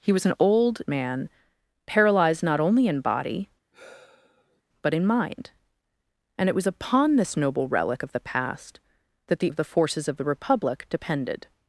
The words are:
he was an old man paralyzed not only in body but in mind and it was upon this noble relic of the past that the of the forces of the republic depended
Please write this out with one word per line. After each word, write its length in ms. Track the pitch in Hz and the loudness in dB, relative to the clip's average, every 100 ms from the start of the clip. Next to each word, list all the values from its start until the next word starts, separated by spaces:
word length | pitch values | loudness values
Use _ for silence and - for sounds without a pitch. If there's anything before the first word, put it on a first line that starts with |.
he 100 | - | 2
was 140 | 190 | 2
an 80 | 185 - | 2 4
old 420 | 190 220 240 226 - | 4 4 2 0 -4
man 420 | 143 127 127 - _ _ _ _ _ - | -4 -4 -6 -8 _ _ _ _ _ -2
paralyzed 560 | 214 214 196 165 160 | 4 4 4 2 2
not 180 | 170 151 | 0 0
only 260 | 160 233 240 | 2 2 2
in 140 | 143 | 0
body 480 | 120 117 143 - 202 _ _ _ - - - _ _ _ _ _ _ _ | -2 -2 -4 -8 -10 _ _ _ -20 -20 -20 _ _ _ _ _ _ _
but 120 | 151 | -2
in 120 | 156 | 0
mind 460 | 190 233 170 - - _ _ _ _ _ _ _ _ - | 2 0 -2 -8 -16 _ _ _ _ _ _ _ _ -2
and 120 | 190 | 0
it 60 | |
was 120 | 190 190 | 0 -2
upon 480 | - - 254 302 | -6 0 2 4
this 220 | 285 185 - | 2 0 0
noble 300 | 143 135 131 | 0 0 0
relic 360 | 104 85 127 | 0 0 -4
of 100 | 143 | -6
the 80 | - | -8
past 600 | - 127 127 - - - _ _ _ _ _ | -4 -4 -4 -8 -14 -20 _ _ _ _ _
that 120 | 175 | -2
the 120 | 180 | -2
of 100 | 147 | -4
the 80 | |
forces 420 | 156 - 156 - 151 | -2 0 0 -2 -6
of 120 | 139 | -4
the 60 | |
republic 600 | 147 143 - 262 135 123 - | -4 -4 0 0 0 -6 -8
depended 560 | 165 - 147 120 - - _ | -8 -4 -4 -4 -8 -12 _